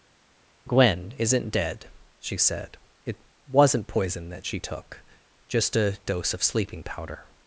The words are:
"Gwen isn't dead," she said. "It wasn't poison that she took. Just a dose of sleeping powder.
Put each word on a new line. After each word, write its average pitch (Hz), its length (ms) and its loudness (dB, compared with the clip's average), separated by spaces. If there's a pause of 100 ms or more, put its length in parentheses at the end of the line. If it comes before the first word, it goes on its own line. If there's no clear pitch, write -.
(680)
"Gwen 107 500 4
isn't 113 320 0
dead," 82 360 -2 (320)
she - 200 -6
said. - 400 -2 (260)
"It 113 160 -6 (260)
wasn't 135 400 6
poison 90 440 -2
that 87 160 -10
she 92 140 -4
took. - 440 -10 (420)
Just - 300 -2
a 104 300 2
dose 90 280 -2
of - 80 -6
sleeping 95 440 -2
powder. 80 400 -8 (220)